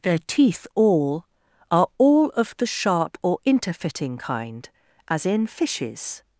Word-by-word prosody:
Their 175 -5 +1
teeth 225 - +2
all 165 -7 +3 0.5
are 170 +2 +5
all 290 +4 +6
of 230 -2 -2
the 245 - 0
sharp 180 -7 -1
or 180 0 0
interfitting 170 - -1
kind, 115 -2 -8 0.4
as 160 +1 -2
in 215 +4 +1
fishes.' 325 +7 -5
180 Hz, 130 wpm, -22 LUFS, 155-230 Hz, 0.5 s, all